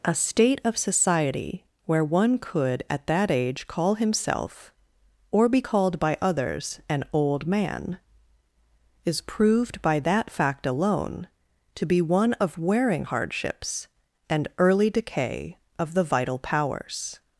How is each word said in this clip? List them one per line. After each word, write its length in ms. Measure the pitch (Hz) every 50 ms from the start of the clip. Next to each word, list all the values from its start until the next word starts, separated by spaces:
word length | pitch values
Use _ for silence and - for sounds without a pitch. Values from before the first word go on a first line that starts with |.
| -
A 120 | - -
state 440 | - - - - - 220 247 269 - -
of 160 | 233 220 -
society 880 | - 202 185 - - 190 175 165 151 139 131 - - - - 185 _ _ _ _ _
where 180 | - 160 160 156
one 360 | 147 160 180 214 240 254 247
could 440 | - - - 160 135 131 127 123 - _
at 160 | 147 139 _
that 240 | - 156 180 208 190
age 380 | 160 123 123 123 135 - -
call 260 | - - 175 165 190 214
himself 800 | 214 226 214 214 - - - - - - - - - - - _ _ _ _ _ _ _ _ _ _ _ _
or 180 | - 202 226
be 140 | 240 240 262
called 400 | 254 - - 202 190 185 170 156
by 180 | 170 156 147 -
others 580 | - 185 175 147 127 98 76 73 - - - - -
an 160 | - 156 139 - -
old 340 | - 151 147 143 143 139 143
man, 540 | 160 190 214 202 - - 62 - - 180 - _ _ _ _ _ _ _ _ _ _ _ _ _ _ _ _ _ _ _ _ _
is 140 | 175 160 -
proved 600 | _ - - - 214 214 220 233 247 - - -
by 180 | - 160 156 151
that 320 | 139 165 190 220 - -
fact 380 | - - 156 139 135 - -
alone 580 | 139 127 135 180 214 196 73 - - - - 180 - _ _ _ _ _ _ _ _ _
to 100 | - 185
be 160 | 151 180 180
one 340 | 170 156 175 190 214 240 233
of 260 | - 208 170 - 170
wearing 460 | 160 175 208 240 262 247 180 143 135
hardships 840 | - - 117 117 - - - - - - _ - - - - - _ _ _ _ _ _ _ _ _
and 220 | 160 151 143 - _ -
early 320 | 180 185 190 196 208 220
decay 680 | - 226 220 - - - 131 113 - 127 147 160 175 _ _ _ _ -
of 160 | 170 156 165
the 100 | 185 180
vital 340 | 151 147 123 127 127 127 131
powers. 840 | - - - 151 151 135 - - - - - - - - - - _ _ _